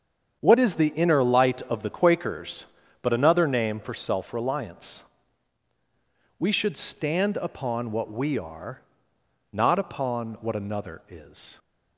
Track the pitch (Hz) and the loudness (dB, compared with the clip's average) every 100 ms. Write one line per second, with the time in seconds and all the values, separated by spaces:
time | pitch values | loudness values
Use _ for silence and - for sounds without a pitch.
0 | _ _ _ _ 156 233 247 156 156 151 | _ _ _ _ 6 6 6 4 0 2
1 | 170 147 123 123 131 127 - 110 104 - | 4 4 6 6 4 2 -4 -4 -4 2
2 | 175 170 113 80 87 - - _ _ _ | 4 4 -2 -8 -10 -14 -16 _ _ _
3 | 123 117 147 170 156 127 110 107 117 110 | -2 4 4 4 2 2 0 -4 -8 -8
4 | - 98 - 120 123 143 101 85 - - | -2 -4 -2 -6 -4 -4 -8 -14 -16 -16
5 | - _ _ _ _ _ _ _ _ _ | -20 _ _ _ _ _ _ _ _ _
6 | _ _ _ _ 185 208 214 151 - - | _ _ _ _ 0 0 -2 -4 -10 -6
7 | 147 170 208 190 - - 131 117 120 110 | -2 0 0 -2 -6 -6 -4 -4 -2 -4
8 | 104 107 147 127 80 80 92 - _ _ | -4 -4 -2 -2 -4 -12 -12 -14 _ _
9 | _ _ _ _ _ 101 120 185 190 - | _ _ _ _ _ 0 2 2 -4 -4
10 | 131 120 113 107 113 107 101 104 98 82 | -4 -4 -6 -6 -6 -4 -4 -6 -8 -16
11 | _ 85 76 - - - _ _ _ | _ -20 -18 -16 -16 -18 _ _ _